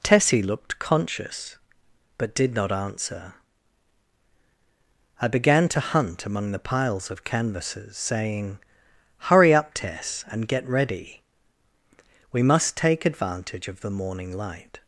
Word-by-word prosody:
Tessie 200 - +7
looked 105 +2 -5
conscious, - - -2 0.6
but 115 -2 -4
did 130 0 +1
not 100 -3 -1
answer. 95 -1 -5 1.9
I - - +2
began 145 +6 +5
to 150 - +1
hunt 130 - -1
among 100 0 -4
the 95 - -5
piles 130 -7 -2
of 95 - -11
canvases, 115 -6 -5
saying, 105 -3 -3 0.6
"Hurry 180 -3 +8
up, 150 0 +3
Tess, - - -6
and 110 +1 -5
get 130 +2 -2
ready; 135 +1 -2 1.1
we 120 -2 0
must 145 +5 +4
take 160 0 +2
advantage 90 - -4
of 95 -1 -12
the 105 - -7
morning 95 -1 -7
light." 95 -1 -10
110 Hz, 125 wpm, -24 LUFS, 100-140 Hz, 1.9 s, Hurry